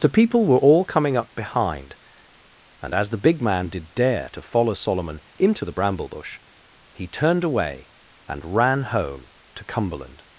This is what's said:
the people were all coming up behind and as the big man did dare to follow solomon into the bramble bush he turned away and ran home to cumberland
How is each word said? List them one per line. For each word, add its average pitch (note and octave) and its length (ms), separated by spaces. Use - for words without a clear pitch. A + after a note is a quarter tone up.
the - 80
people A3+ 380
were C3 100
all D3+ 260
coming D3 320
up A#2 200
behind E2+ 600
and C#2+ 140
as G2+ 160
the A2 80
big D#3 240
man F#2 260
did E2+ 280
dare A#2 360
to - 100
follow A#2 320
solomon E2+ 460
into G3+ 280
the E2 80
bramble F#2+ 340
bush - 320
he F#2 120
turned E3+ 380
away E2+ 440
and D#2 300
ran C3 280
home C#2+ 420
to - 100
cumberland D#2 580